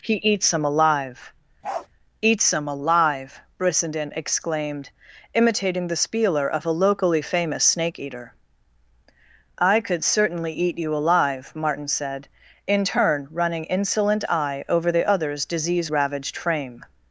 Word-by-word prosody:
He 220 - +1
eats 210 -1 +3
'em 160 -3 -1
alive! 145 -3 +1 0.9
Eats 220 -1 +5
'em 150 -1 -2
alive!" 145 -2 +1 0.2
Brissenden 160 -4 0
exclaimed, 150 -2 -3 0.4
imitating 195 -6 +1
the 170 -1 -3
spieler 185 -9 +1
of 155 +1 -4
a 165 - 0
locally 180 -2 +2
famous 170 0 0
snake 165 0 +3
eater. 125 -4 -11 1.2
"I 200 +5 +4
could 180 -6 -3
certainly 170 -6 +1
eat 175 +1 -2
you 155 -2 -3
alive," 150 -4 +1
Martin 150 -2 -3
said, 140 -1 -3 0.4
in 200 0 +2
turn 145 -7 +1
running 170 -1 -2
insolent 205 +4 0
eye 145 -4 -1
over 170 0 +1
the 170 - +2
other's 155 -8 0
disease 170 0 -2
ravaged 145 -2 -2
frame. 140 -8 -4
165 Hz, 130 wpm, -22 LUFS, 145-180 Hz, 1.2 s, Eats